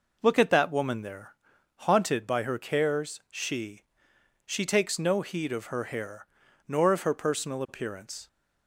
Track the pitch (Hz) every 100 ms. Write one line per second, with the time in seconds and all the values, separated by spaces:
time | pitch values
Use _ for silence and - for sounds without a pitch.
0 | _ _ 226 233 202 156 147 143 139 117
1 | 104 98 110 _ _ _ _ _ - 208
2 | 190 127 110 123 117 123 - 147 151 147
3 | 151 - _ - - 131 107 104 _ _
4 | _ _ _ _ - - 185 208 196 -
5 | 170 196 165 170 151 120 - 123 110 120
6 | 104 104 - _ _ _ - 143 175 190
7 | 165 - 156 143 147 131 131 - 117 98
8 | 107 - - _ _ _